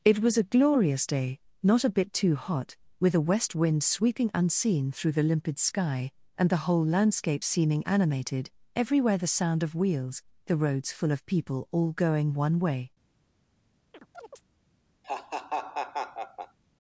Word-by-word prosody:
It 215 0 +6
was 230 +2 +3
a 220 -5 +1
glorious 245 - +4
day, 135 0 -4 0.2
not 215 +6 +4
a 260 - +3
bit 195 0 -1
too 175 -7 +2
hot, 135 -1 -6 0.2
with 185 0 +3
a 170 - +4
west 190 +9 +1
wind 160 -2 +1
sweeping 230 - +2
unseen 175 - +1
through 160 +3 -2
the 150 0 0
limpid 155 -2 -1
sky; 135 -9 0 0.2
and 180 -1 +3
the 175 -2 -1
whole 165 -2 +3
landscape 170 -4 +1
seeming 155 -3 +1
animated, 140 -9 -1 0.2
everywhere 245 -4 +2
the 175 -1 -4
sound 165 0 +1
of 165 -1 -3
wheels, 145 -8 -2 0.2
the 175 - 0
roads 140 -3 -1
full 160 -4 -2
of 140 -2 -3
people 150 -8 -3
all 170 -1 0
going 155 -3 0
one 150 +4 0
way. 135 -8 -2
165 Hz, 140 wpm, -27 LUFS, 145-195 Hz, 0.2 s, It